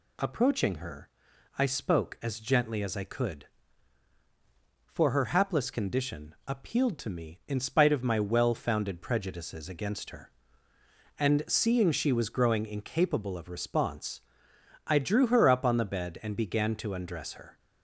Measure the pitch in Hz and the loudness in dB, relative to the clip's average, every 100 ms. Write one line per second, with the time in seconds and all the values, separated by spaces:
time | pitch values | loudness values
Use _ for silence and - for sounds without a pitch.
0 | _ - 131 - 262 277 113 80 85 71 | _ -6 -6 0 0 2 -2 -2 -8 -12
1 | - _ _ _ _ - 139 - - 151 | -16 _ _ _ _ -2 -2 -2 2 2
2 | 87 - 117 104 110 127 113 110 101 98 | 2 -6 -8 -6 0 0 2 -2 -2 -4
3 | 95 - 113 73 - _ _ _ _ _ | -6 -4 -6 -6 -16 _ _ _ _ _
4 | _ _ _ _ _ _ _ _ _ - | _ _ _ _ _ _ _ _ _ 0
5 | 151 135 123 175 196 160 123 - 98 120 | 2 2 2 2 2 0 -2 -4 -2 -2
6 | 127 76 78 - - 123 - 233 262 151 | -4 -10 -12 -14 -8 -8 -2 0 0 -2
7 | 113 85 80 87 _ 139 - - 151 139 | -6 -6 -8 -14 _ -4 0 4 6 4
8 | 123 110 104 117 120 113 - 107 98 87 | 2 0 2 4 4 2 0 0 -2 -6
9 | - 117 92 87 - 87 78 85 104 101 | -2 -2 -2 -8 -8 -10 -10 -6 -4 -4
10 | - - - _ _ _ _ _ _ _ | -8 -14 -16 _ _ _ _ _ _ _
11 | _ - 143 147 - - 226 240 190 143 | _ -2 2 2 2 0 2 4 4 2
12 | 151 120 113 - 123 110 107 104 - - | 2 2 0 2 2 2 0 -6 -4 0
13 | 175 123 98 92 82 87 - 151 110 73 | 0 0 -2 -6 -8 -10 -4 -2 -2 -4
14 | - - _ _ _ _ _ - - 151 | -10 -12 _ _ _ _ _ -20 0 0
15 | 135 226 240 240 151 127 127 117 104 95 | 2 2 4 6 6 6 4 2 0 -2
16 | 87 82 107 101 104 110 107 107 110 92 | -4 -6 -6 -2 0 0 0 -2 -4 -4
17 | 87 85 78 - - _ _ _ | -6 -8 -8 -12 -18 _ _ _